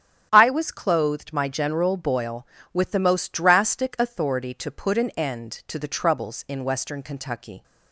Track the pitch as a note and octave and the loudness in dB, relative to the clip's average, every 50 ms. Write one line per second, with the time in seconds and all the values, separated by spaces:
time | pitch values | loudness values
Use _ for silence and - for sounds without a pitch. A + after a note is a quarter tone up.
0 | _ _ _ _ _ _ - G#3 A3+ B3+ B3+ D#4 D#4+ - - - - G3+ E3+ E3 | _ _ _ _ _ _ 8 8 8 8 4 0 -2 -4 -8 -4 0 2 2 4
1 | D3+ D3 D3 D3 - - D#3 D3 C#3+ C#3 C3 - D3 D3 D#3 D#3+ F3 F#3 G3 F#3 | 4 2 0 -2 -8 -6 -2 -2 -2 -2 -2 -2 -2 0 0 0 0 0 0 0
2 | - D3+ B2+ B2+ A#2 A#2 A#2 A#2+ - _ - - - _ _ F3+ F#3 - - F#3+ | 0 0 0 0 0 -4 -6 -8 -12 _ -20 -20 -20 _ _ -2 -2 0 0 2
3 | F#3+ F3+ F#3 F#3 - - - F3+ E3 F3+ F3 F#3 A3 - - - C4 B3+ - - | 2 2 2 2 -2 -8 -8 2 4 6 6 6 4 0 -2 -4 -4 -4 0 -2
4 | A#3+ - _ - D#3+ C#3+ C3 B2+ B2 B2+ B2+ _ - D3+ - - - G3 G3+ A3+ | -4 -2 _ -4 -2 -2 -2 -2 -4 -6 -10 _ -10 -10 -10 -4 -2 -2 0 0
5 | A#3+ A#3 - - D#3 C#3 B2 A#2 A#2 G#2+ - - _ - - D3 D3 D3 - - | -2 -2 -2 -4 -4 -4 -4 -6 -10 -12 -14 -16 _ -10 -8 -8 -6 -6 -8 0
6 | - E3+ D#3 B2 A2 G#2 - - - - C#3 C3+ B2+ C3 C3 C3 - - D3 C#3 | 0 0 0 0 -4 -8 -8 -12 -10 -8 -8 -4 -2 -2 -4 -4 -4 -8 -10 -10
7 | C3+ - C#3 C3+ - C#3 B2 - - - F#2+ F#2 _ _ _ _ _ _ | -8 -8 -10 -10 -6 -8 -8 -8 -8 -16 -16 -16 _ _ _ _ _ _